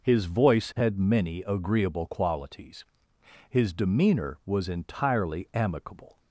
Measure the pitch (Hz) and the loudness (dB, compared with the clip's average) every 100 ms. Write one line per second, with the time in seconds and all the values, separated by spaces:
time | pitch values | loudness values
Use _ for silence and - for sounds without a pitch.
0 | - 120 90 90 139 113 - - 117 98 | 4 2 2 4 4 4 0 0 0 2
1 | 95 113 85 85 101 101 90 110 95 82 | 2 2 0 -6 -4 -4 0 0 0 -2
2 | 82 - 90 78 69 - - - - _ | -6 -2 -2 -2 -8 -16 -20 -20 -20 _
3 | _ _ _ - _ 127 110 85 92 110 | _ _ _ -20 _ 0 0 0 0 4
4 | 202 151 71 71 - 98 90 87 82 - | 4 2 -2 -10 -4 -4 -2 -6 -8 -4
5 | 139 120 87 80 - 113 107 76 - 101 | 0 0 -2 -6 -6 -2 -2 -4 -12 -20
6 | - _ _ | -20 _ _